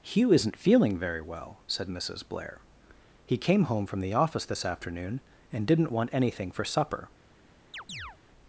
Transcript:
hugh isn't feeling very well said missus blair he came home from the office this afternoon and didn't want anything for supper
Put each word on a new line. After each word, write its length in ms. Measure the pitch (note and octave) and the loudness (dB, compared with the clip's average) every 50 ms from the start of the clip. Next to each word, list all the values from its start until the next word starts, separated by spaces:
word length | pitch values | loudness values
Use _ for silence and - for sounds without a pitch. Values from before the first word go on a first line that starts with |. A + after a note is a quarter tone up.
| _ | _
hugh 300 | - - G3+ B3 B3 F3+ | 0 2 2 6 6 6
isn't 240 | B2 G#2+ G#2+ - | 6 6 2 -4
feeling 400 | - - F3 A#3 B3+ F#3+ A2+ G2 | 0 4 6 6 8 6 4 0
very 240 | E2 F2+ F2 E2 D#2+ | -2 -4 -4 -4 -6
well 400 | D#2+ E2 E2 E2 - - - - - | -8 -10 -10 -12 -12 -14 -16 -18 -8
said 200 | - - - G2 | -8 -6 -6 -4
missus 360 | F#2 F2+ F2 - - F2+ F2+ - | -6 -6 -8 -8 -8 -10 -12 -10
blair 380 | - - F2 E2 - - - - - - - - - - - - - - - _ | -8 -8 -8 -8 -10 -14 -16 -20 -20 -20 -20 -20 -20 -20 -20 -20 -20 -20 -20 _
he 140 | - C3 | -2 -2
came 280 | - - - F#3 G#3 F3 | 0 2 2 4 4 4
home 200 | - A#2 G#2+ G2+ | 2 2 -2 -2
from 140 | - - G2 | -2 -4 -4
the 160 | F#2 F#2+ G#2 | -4 0 2
office 300 | B2 D#3+ D#3 - A2 - | 2 2 2 0 -6 -6
this 200 | - - - - | -4 -8 -4 -4
afternoon 560 | F#2 F2 - - F2+ E2+ E2+ F2+ F#2 A#2 C#3 - - - - - - | -4 -6 -6 -8 -10 -8 -8 -6 -6 -8 -8 -10 -14 -20 -20 -16 -8
and 160 | - A#2 G#2 | -6 -4 2
didn't 260 | - E3 D#3+ E3 - | 2 4 2 2 0
want 240 | A#2+ A2+ A2+ B2 - | 0 -2 -2 0 0
anything 380 | C3+ B2+ A#2 - - G2+ F#2 | 2 2 0 0 -4 -8 -6
for 100 | - - | -4 -6
supper 460 | G2+ - - D3+ D3 - - - - - - _ - _ - - - - - - - - - C6+ - - - - C6+ C6 - - - - - - - | -6 -2 0 -2 0 -2 -4 -8 -8 -16 -20 _ -20 _ -20 -20 -20 -20 -20 -20 -20 -18 -18 -18 -16 -14 -14 -14 -14 -14 -16 -20 -20 -20 -20 -20 -20